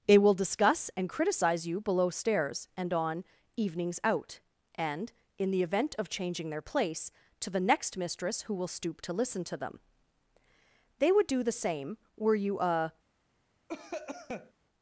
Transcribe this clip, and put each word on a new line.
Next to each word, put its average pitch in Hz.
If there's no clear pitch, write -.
They 202
will 202
discuss 202
and 185
criticize 175
you 170
below 180
stairs 160
and 180
on 165
"evenings 175
out," -
and, 160
in 190
the 190
event 196
of 196
"changing 175
their 151
place," 180
to 190
the 185
next 214
mistress 180
who 214
will 180
stoop -
to 180
listen 202
to 160
them. 131
They 311
would 403
do 254
the 226
same 165
were 220
you 202
a 165